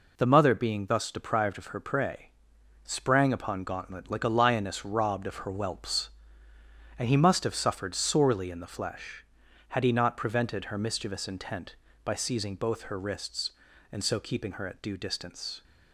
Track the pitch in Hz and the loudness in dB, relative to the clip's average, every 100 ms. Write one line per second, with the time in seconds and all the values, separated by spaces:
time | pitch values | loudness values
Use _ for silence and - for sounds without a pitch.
0 | _ - 123 143 147 104 117 104 98 113 | _ 0 8 8 8 4 0 -2 0 -2
1 | - 110 - 113 104 - - 101 - 143 | -2 -8 -2 2 2 -2 -10 -10 -4 -2
2 | 107 - - _ _ - - - - - | -2 -4 -16 _ _ -20 -20 -20 -12 -6
3 | - 135 139 113 - 95 92 92 90 92 | 4 6 6 2 -4 -6 -4 -6 -6 -12
4 | - 107 120 113 120 117 98 - 101 107 | -6 -2 2 6 6 4 -2 -6 -2 0
5 | 107 98 98 - 104 95 98 82 - - | 2 0 -4 -8 -8 -4 -6 -6 -4 -4
6 | - - - - - - - - - - | -4 -16 -20 -20 -20 -20 -20 -20 -20 -4
7 | 120 139 170 185 - - 120 - 95 - | 2 6 6 4 -2 0 -2 0 -8 -4
8 | - 156 139 101 92 85 87 - 92 - | 0 4 4 4 -2 -8 -10 -8 -8 -8
9 | - - _ _ _ - _ 131 123 120 | -14 -16 _ _ _ -20 _ 0 2 4
10 | 120 - 117 117 120 101 - 104 110 - | 2 0 -2 0 0 -4 -6 -4 -2 -4
11 | 107 95 - 95 - 95 - - _ _ | -6 -6 -6 -8 -8 -8 -10 -20 _ _
12 | - 104 - 120 104 95 113 110 - 98 | -6 -4 -2 -2 -4 -2 -2 -2 -6 -6
13 | 101 95 - - - _ - - _ 104 | -4 -6 -8 -8 -8 _ -20 -20 _ -6
14 | - 110 - 120 104 - 95 - 107 95 | -2 -2 -2 -6 -6 -6 -8 -8 -8 -6
15 | 95 - 87 - - - _ - _ | -6 -6 -8 -10 -12 -12 _ -20 _